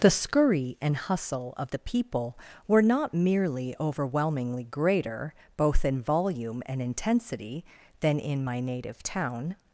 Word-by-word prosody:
The 205 - +11
scurry 190 - +3
and 150 0 +1
hustle 135 -6 -3
of 135 - -6
the 140 - -3
people 140 - -3 0.3
were 220 +1 +8
not 245 - +3
merely 170 -9 +1
overwhelmingly 140 -4 -1
greater, 150 - 0 0.2
both 150 -1 +2
in 135 -2 0
volume 125 - -1
and 130 -1 -4
intensity, 165 - -2 0.4
than 150 -2 +3
in 140 -2 -2
my 125 -1 -3
native 125 -1 -6
town. 165 - -3
145 Hz, 135 wpm, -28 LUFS, 125-185 Hz, 0.4 s, The